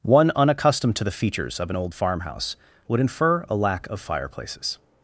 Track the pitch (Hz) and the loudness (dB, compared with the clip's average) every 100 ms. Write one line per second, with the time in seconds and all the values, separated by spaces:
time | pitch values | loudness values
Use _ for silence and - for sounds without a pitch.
0 | 110 139 160 - 143 143 151 - 123 104 | 6 6 6 4 2 4 2 2 0 0
1 | 101 - 107 - 64 - 90 92 90 - | -4 -2 -2 -2 -6 -6 -4 -4 -4 -2
2 | 92 90 85 - - - _ _ - 120 | -2 -2 -6 -8 -10 -10 _ _ -2 0
3 | 131 - 160 175 175 104 101 92 - 101 | 0 2 0 0 -2 0 0 -2 -6 -10
4 | - 78 67 - - - - - _ _ | -6 -6 -6 -10 -14 -10 -10 -10 _ _